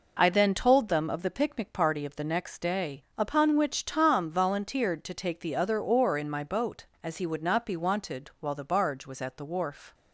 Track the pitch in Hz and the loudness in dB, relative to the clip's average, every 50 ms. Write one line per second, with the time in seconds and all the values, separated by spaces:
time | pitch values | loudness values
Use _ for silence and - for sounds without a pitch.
0 | _ _ _ - 165 180 180 202 208 202 190 - - 247 262 277 233 202 180 156 | _ _ _ 4 4 4 6 4 4 4 2 2 6 6 6 6 6 2 0 0
1 | 156 156 - 170 175 190 - - 285 294 - - 196 _ - - 175 156 151 151 | 0 0 -4 -4 -4 -6 -2 -2 -2 -2 -2 -6 -8 _ -2 0 0 2 2 -2
2 | 143 143 - - 151 156 160 175 - - - - - 175 180 196 180 151 139 139 | -6 -6 -6 -6 -4 -2 -2 -4 -4 -8 -12 -6 -4 -2 -2 -2 -4 -4 -8 -10
3 | _ _ _ - 214 - - 302 302 302 294 294 302 285 - - - - - 311 | _ _ _ -4 -4 0 4 4 4 4 4 4 2 0 -2 -6 -6 -4 0 4
4 | 320 320 277 196 170 160 156 180 185 185 196 202 202 - - 269 247 196 170 156 | 4 4 4 4 0 0 0 2 2 2 2 -2 -4 -4 -2 0 0 0 0 -2
5 | _ - 180 - - 180 165 - - 165 135 139 180 202 220 214 - - 226 254 | _ -10 -10 -4 -4 -4 -4 -4 -6 -4 -2 0 0 0 0 -2 0 2 2 4
6 | 254 202 147 147 147 147 147 147 147 147 185 220 240 208 - - - _ _ _ | 4 2 2 0 -2 -4 -4 -6 -6 -4 -2 -2 -2 -4 -6 -10 -20 _ _ _
7 | - 165 160 - 190 165 160 151 156 170 196 233 233 - 185 165 165 180 196 214 | -10 -8 -6 -4 -4 -4 -4 -2 0 0 0 0 0 -4 -6 -2 -2 -2 -2 -2
8 | - - 151 131 143 - _ _ - 147 143 147 135 - 180 202 190 156 135 135 | -4 -8 -10 -10 -10 -14 _ _ -6 -4 -4 -4 -4 -2 0 0 0 0 -2 -6
9 | - 131 131 - 131 131 _ - 143 147 170 185 175 143 143 - - - _ _ | -10 -14 -8 -8 -8 -8 _ -10 -10 -6 -4 -4 -4 -4 -6 -12 -20 -20 _ _
10 | _ _ | _ _